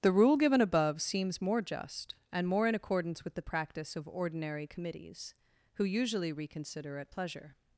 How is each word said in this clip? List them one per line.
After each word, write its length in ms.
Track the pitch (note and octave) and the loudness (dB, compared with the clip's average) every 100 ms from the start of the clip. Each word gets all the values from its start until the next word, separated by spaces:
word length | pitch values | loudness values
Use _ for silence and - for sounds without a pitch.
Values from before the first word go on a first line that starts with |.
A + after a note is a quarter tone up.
The 80 | G3 | 6
rule 240 | F#3 A#3+ | 8 8
given 260 | D4 D4+ C4 | 8 6 6
above 380 | G#3 E3 D#3 D#3 | 6 4 2 0
seems 420 | - G3 F#3+ F3 | -4 -2 -2 -2
more 200 | F#3 A#3 | 0 0
just, 540 | F#3+ D3+ - - - - _ | -2 -8 -8 -12 -14 -18 _
and 160 | F3+ F3+ | -2 0
more 200 | F#3+ A3+ | 2 2
in 60 | |
accordance 500 | A3 - F#3 E3 E3 | 0 0 0 0 -6
with 120 | E3+ | -8
the 80 | - | -8
practice 520 | - E3 D#3 - D3+ | -4 -4 -4 -8 -8
of 120 | E3 D3 | -8 -8
ordinary 580 | F3+ F3 D#3+ D#3 D3+ | -4 -4 -2 -4 -6
committees, 680 | D3+ - E3+ - E3 - - _ _ _ _ | -8 -8 -8 -8 -14 -14 -16 _ _ _ _
who 100 | - | -2
usually 500 | G3+ G#3 B3 G#3+ E3+ | 0 0 0 -2 -2
reconsider 640 | D3+ D3+ D#3+ D3 D#3 C#3+ C#3+ | -4 -8 -8 -8 -8 -8 -10
at 140 | C#3 | -10
pleasure. 480 | - F3+ - D3 _ _ | -6 -6 -8 -16 _ _